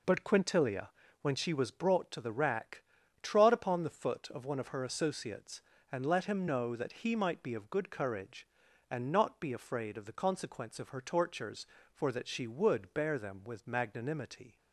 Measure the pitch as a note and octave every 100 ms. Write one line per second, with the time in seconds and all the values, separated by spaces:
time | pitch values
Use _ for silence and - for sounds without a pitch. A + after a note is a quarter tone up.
0 | - F3+ - G3+ F3+ F#3 B2+ F#2+ - _
1 | - _ D3 C3 - D3 B2 _ F3+ F#3
2 | - - A#2 A2 D3+ A2+ - - _ _
3 | _ _ - G#3 G#3+ A3+ G3 F3 D#3 -
4 | B2+ - - B2+ B2 C#3 B2 C3+ B2+ -
5 | D#3+ - A#2 G2+ - - _ _ _ C3
6 | C3+ F3+ F3+ G3+ F3 C3 A#2+ A#2 - -
7 | A3+ A3+ F#3 - - A2+ G2+ F#3+ F#3 -
8 | C3+ G#2 F#2+ - - _ _ _ _ B2
9 | B2 F3+ - - - A#2 - B2 G#2+ G#2
10 | G2+ - F#3+ F#3+ - - A2+ - - B2+
11 | - E3+ E3+ - A2 A2 - - _ _
12 | C#3+ B2 - - A#2+ A#2+ G#3+ B2 F#2 D3
13 | D#3 C#3+ G#2 G2 G#2 A#2 - A#2+ A#2 A#2
14 | A#2+ D#3 A2 - A#2 _ _